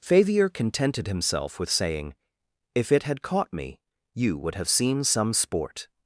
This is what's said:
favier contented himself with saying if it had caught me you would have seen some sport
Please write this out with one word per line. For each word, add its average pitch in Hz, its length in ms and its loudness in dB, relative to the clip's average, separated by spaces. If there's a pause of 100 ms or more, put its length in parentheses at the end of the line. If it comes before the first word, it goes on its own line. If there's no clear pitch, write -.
favier 196 480 4
contented 127 560 -2
himself 82 540 -2
with 90 100 -4
saying 78 460 -2 (580)
if 120 180 0
it 143 120 4
had 143 180 -4
caught - 320 -4
me 69 260 -8 (360)
you 117 220 2
would 80 180 -4
have 92 140 -4
seen 131 340 2
some 110 280 2
sport - 560 -2 (180)